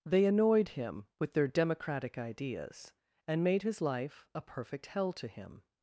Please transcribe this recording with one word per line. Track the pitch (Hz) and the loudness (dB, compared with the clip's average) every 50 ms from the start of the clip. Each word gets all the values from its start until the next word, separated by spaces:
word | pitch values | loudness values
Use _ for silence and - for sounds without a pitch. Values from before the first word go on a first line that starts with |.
| _ | _
They | 156 180 190 202 | 2 4 4 6
annoyed | 196 202 208 220 220 220 220 214 - | 6 6 4 6 6 6 4 4 2
him | - 143 120 110 76 - 98 _ _ _ | -2 -6 -6 -6 -6 -10 -12 _ _ _
with | 160 - - | -6 0 2
their | 156 143 | 2 2
democratic | 131 - 170 165 165 160 - - - 147 135 131 123 - | 4 4 2 2 2 0 -4 -4 -6 -4 -4 -6 -6 -8
ideas | 131 117 117 110 - 139 135 113 85 73 - - - - - _ _ _ _ _ _ _ | -8 -8 -8 -8 -8 -6 -6 -6 -6 -8 -10 -12 -18 -20 -20 _ _ _ _ _ _ _
and | - 156 165 170 | -2 0 2 2
made | 180 185 202 196 | 2 2 2 0
his | 220 214 - | -2 -2 0
life | 170 143 131 123 127 151 - - _ _ _ | -2 0 0 -2 -6 -8 -10 -18 _ _ _
a | 156 | -12
perfect | - - - 135 120 - - 135 - | -12 -10 -10 -10 -8 -8 -10 -10 -10
hell | - - 202 196 185 175 | -6 -4 -2 -2 -2 -4
to | - - | -6 -10
him. | 117 - 110 95 90 - 101 _ _ _ _ | -12 -12 -14 -16 -16 -18 -20 _ _ _ _